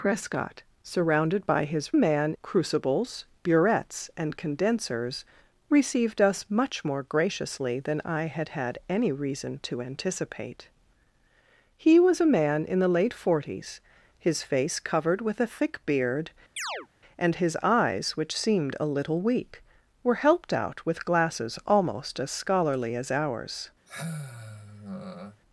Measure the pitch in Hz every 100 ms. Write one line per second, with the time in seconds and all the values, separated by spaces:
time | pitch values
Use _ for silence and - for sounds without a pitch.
0 | 202 202 - 143 - - _ _ - -
1 | 165 151 160 196 - 151 147 156 - 311
2 | 185 147 151 - - 196 151 151 131 147
3 | 240 - - _ 175 165 190 190 - -
4 | - - 156 - 156 147 196 226 - 117
5 | 120 - - - _ _ _ 294 262 247
6 | 233 - 202 190 - 208 269 - 156 139
7 | 127 151 180 - 147 - 131 123 143 151
8 | 180 156 160 139 156 160 123 - - 190
9 | 233 139 143 139 127 131 - 120 123 135
10 | 190 180 160 - 113 - - _ _ _
11 | _ _ _ _ _ _ _ _ 320 330
12 | 359 339 320 202 151 151 160 185 185 170
13 | 220 - - 160 139 95 - - _ _
14 | _ _ 180 151 - 135 151 - - 165
15 | 156 190 220 208 226 - 302 - - 139
16 | 123 135 165 _ _ - - - - _
17 | - - 175 160 170 160 185 233 143 95
18 | - - 156 - - 208 139 - 151 139
19 | 143 160 214 247 - - - _ _ _
20 | 247 233 294 349 - 135 95 - - 165
21 | - 175 165 - 113 - - 208 165 104
22 | - - 135 - - 190 160 131 117 120
23 | 131 135 151 113 - - - _ _ -
24 | 165 156 139 120 110 107 104 104 101 95
25 | 95 87 101 - _